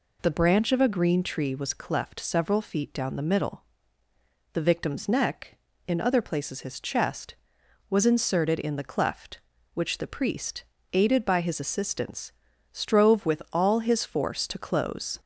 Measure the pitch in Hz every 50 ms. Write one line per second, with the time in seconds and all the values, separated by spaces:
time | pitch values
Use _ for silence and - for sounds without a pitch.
0 | _ _ _ _ - 170 151 - 170 170 180 208 226 - 262 240 262 240 190 180
1 | 175 175 175 180 180 - - - 147 135 131 135 139 - - _ - - 165 131
2 | - - - - - - - 170 170 - 208 214 214 - - 151 147 - _ -
3 | 131 135 143 139 143 160 190 202 160 - - - _ _ _ _ _ _ _ _
4 | _ _ _ _ _ _ _ _ _ _ _ 170 151 170 170 - - 156 143 165
5 | - - 220 277 240 139 - _ - - - _ _ _ _ _ _ - 175 170
6 | - 247 - 247 214 - - 147 143 - 135 - - 131 - - - - - 247
7 | 170 123 135 - - - - _ _ _ _ _ _ _ _ _ _ _ 190 202
8 | 196 233 240 233 - - 196 175 160 156 160 - - 151 147 139 143 - - -
9 | 156 98 - - - - - - _ _ _ _ _ _ _ 175 170 - - -
10 | - - - - 277 220 - - - - - - - _ _ _ _ _ - 185
11 | 202 214 262 262 240 - 185 175 170 175 156 - 139 - - - 202 - - -
12 | 117 - - - - - _ _ _ _ _ _ _ _ _ - - - 220 208
13 | 214 220 226 208 - 165 156 156 - _ - 170 185 196 214 233 226 226 233 220
14 | - - _ 156 - - - - - - - - - - 180 151 - - - -
15 | - - - - _